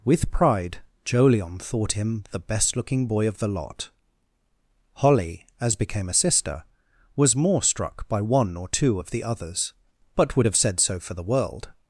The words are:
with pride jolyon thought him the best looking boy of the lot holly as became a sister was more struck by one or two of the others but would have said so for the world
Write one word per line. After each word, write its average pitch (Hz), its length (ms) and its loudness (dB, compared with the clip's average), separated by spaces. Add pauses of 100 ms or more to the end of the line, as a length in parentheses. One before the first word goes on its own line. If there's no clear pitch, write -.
with - 280 2
pride 101 480 2 (260)
jolyon 110 540 4
thought 107 320 -2
him 107 400 -2
the 98 80 -6
best - 360 -2
looking 131 320 -2
boy 107 200 2
of 101 100 -2
the 110 100 -2
lot 95 440 -6 (1040)
holly 110 500 0 (140)
as 120 160 0
became 98 340 -4
a 90 40 -4
sister 80 500 0 (520)
was 139 200 4
more 160 260 2
struck - 460 -4
by 107 140 -2
one 107 360 0
or 90 100 -10
two 117 320 0
of 90 140 -8
the 113 140 -6
others 95 500 -6 (400)
but 160 220 2
would 123 100 4
have 104 120 2
said 92 260 0
so 92 180 -2
for - 140 -12
the 85 100 -10
world 101 480 -4 (180)